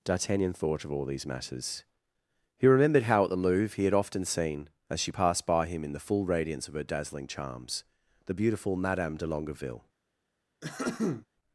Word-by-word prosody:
D'Artagnan 95 0 +1
thought 80 -2 -2
of 75 - -9
all 70 -1 -3
these 70 -1 -6
matters. 60 0 -6 0.7
He 130 - +6
remembered 140 +1 +8
how 110 -3 +6
at - - 0
the 95 - -1
Louvre 95 +3 +2
he 100 - +1
had 100 - +3
often 100 -1 +1
seen, 75 -4 -2 0.2
as - - -3
she - - 0
passed 90 -3 +2
by 85 -2 +3
him 85 -2 -6
in 75 - -7
the 70 - -8
full 100 -3 0
radiance 80 -3 -1
of - - -17
her - - -4
dazzling 70 -2 -6
charms, 60 -3 -6 0.4
the 95 - -3
beautiful 105 -1 0
Madame 90 -4 -1
de 85 - -5
Longueville. 75 -2 -6
90 Hz, 175 wpm, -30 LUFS, 75-100 Hz, 0.7 s, remembered